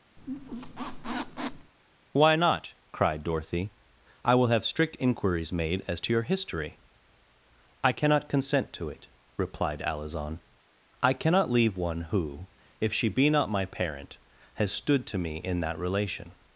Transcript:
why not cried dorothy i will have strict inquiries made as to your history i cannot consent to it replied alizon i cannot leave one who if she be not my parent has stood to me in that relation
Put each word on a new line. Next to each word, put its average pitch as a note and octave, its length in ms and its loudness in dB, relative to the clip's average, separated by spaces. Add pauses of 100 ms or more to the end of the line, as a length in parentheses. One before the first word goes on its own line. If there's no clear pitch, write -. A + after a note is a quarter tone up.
(2000)
why D#3 240 6
not D#3+ 360 0 (180)
cried D#2 320 0
dorothy E2+ 480 -2 (540)
i B2+ 100 6
will B2+ 120 6
have A2+ 180 2
strict - 340 -2
inquiries F#2 540 0
made E2+ 340 0
as F2 140 -2
to - 120 -2
your A2+ 100 2
history A2 560 -4 (1040)
i C3 80 6
cannot D3 380 2
consent C3+ 460 0
to D#2+ 140 -6
it - 200 -12 (280)
replied D#2 460 -2
alizon D#2 560 -4 (640)
i C3 100 4
cannot E3 380 2
leave A#2 260 4
one E2+ 260 -2
who E2 440 -2 (320)
if A2 140 0
she - 160 0
be C3+ 200 2
not C#3+ 220 2
my G2 140 0
parent D2+ 540 -6 (340)
has G#2 180 -2
stood C#3 360 0
to G2+ 120 -4
me D#2+ 200 -2
in F2+ 220 -2
that D#2+ 180 -2
relation F#2+ 560 -2 (220)